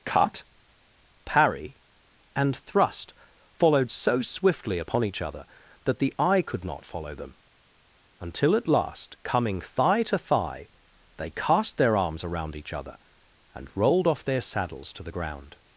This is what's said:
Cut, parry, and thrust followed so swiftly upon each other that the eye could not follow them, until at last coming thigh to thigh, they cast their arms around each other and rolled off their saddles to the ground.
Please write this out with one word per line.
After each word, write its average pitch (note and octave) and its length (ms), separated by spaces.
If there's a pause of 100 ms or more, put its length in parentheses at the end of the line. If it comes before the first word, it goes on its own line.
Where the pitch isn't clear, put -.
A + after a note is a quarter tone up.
Cut, - 380 (800)
parry, A#2 520 (580)
and C#3 200
thrust - 580 (440)
followed C#3+ 340
so B3 320
swiftly D3+ 580
upon A#2+ 240
each G2+ 180
other D2+ 240 (380)
that B2+ 160
the C3+ 180
eye F3+ 240
could - 220
not D#2+ 220
follow D2+ 280
them, C2+ 220 (840)
until C#3+ 360
at - 120
last - 560
coming G#2+ 380
thigh F#3 420
to G3 140
thigh, D2+ 520 (480)
they D#2+ 120
cast - 480
their A#2 180
arms E2 280
around E2 320
each D2+ 180
other - 240 (560)
and - 220
rolled E3 320
off D#3 160
their C3 180
saddles F2+ 520
to F2+ 100
the E2 80
ground. D#2 480 (180)